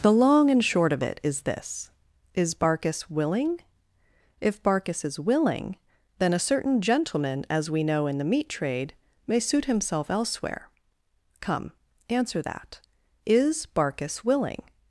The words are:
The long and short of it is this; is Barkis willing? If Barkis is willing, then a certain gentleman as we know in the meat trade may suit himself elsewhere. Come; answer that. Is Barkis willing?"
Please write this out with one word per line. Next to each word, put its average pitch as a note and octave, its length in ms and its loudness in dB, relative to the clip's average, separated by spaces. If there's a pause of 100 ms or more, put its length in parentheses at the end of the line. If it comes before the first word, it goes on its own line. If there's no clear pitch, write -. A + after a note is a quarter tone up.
The G#3 100 6
long C#4 380 6
and B3+ 160 4
short E3 280 2
of C3+ 100 -2
it - 180 -4
is C#3+ 200 -2
this; - 500 -8 (420)
is E3+ 220 -2
Barkis D#3+ 520 -2
willing? F#3+ 520 -2 (800)
If - 240 -2
Barkis F#3+ 420 -2
is C#3+ 140 -6
willing, G3 580 0 (400)
then F3+ 160 2
a F3 60 0
certain C4+ 420 0
gentleman D3 720 0
as D#3 180 -2
we D#3 140 0
know D3+ 240 0
in C#3 100 -2
the C#3+ 60 -2
meat B3 260 0
trade C3+ 460 -6 (320)
may A#3 120 0
suit C#4+ 260 0
himself F#3+ 440 -2
elsewhere. - 600 -4 (720)
Come; - 340 -6 (360)
answer A#3 320 -2
that. - 380 -10 (480)
Is C4+ 400 2
Barkis D3 580 -2
willing?" B3 380 0 (260)